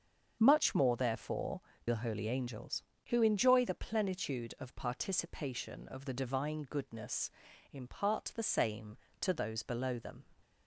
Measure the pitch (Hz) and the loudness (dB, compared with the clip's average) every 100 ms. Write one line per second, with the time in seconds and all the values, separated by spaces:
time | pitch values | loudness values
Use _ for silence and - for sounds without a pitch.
0 | _ _ _ _ 226 302 - 180 131 120 | _ _ _ _ 8 8 4 4 4 4
1 | 123 110 - 110 113 180 - - - 113 | 0 0 -2 -2 -2 -4 -10 -8 -4 -2
2 | 117 104 104 131 120 117 - - _ _ | -2 -2 0 -2 -2 -6 -6 -8 _ _
3 | - 240 220 208 254 254 233 - - 220 | -2 4 4 4 6 6 4 -2 -2 0
4 | 202 180 - 127 117 - 127 - 123 127 | 0 -2 -2 -4 -4 -8 -10 -4 -4 -2
5 | - 185 - - 143 120 - - 120 131 | -4 -4 -4 -6 -4 -4 -8 -10 -8 -6
6 | 139 127 127 131 147 156 143 147 - 113 | -4 -2 0 0 0 -4 -4 -4 -4 -8
7 | 110 - - - - - - 139 127 - | -6 -6 -6 -10 -20 -20 -14 -10 -10 -2
8 | 202 220 - - 214 - 117 107 107 107 | 0 0 -4 -6 -2 0 0 -2 -10 -14
9 | _ _ - 160 110 110 - 120 131 123 | _ _ 0 0 -2 -4 -4 -2 0 -2
10 | 104 104 - - _ _ | -6 -12 -18 -20 _ _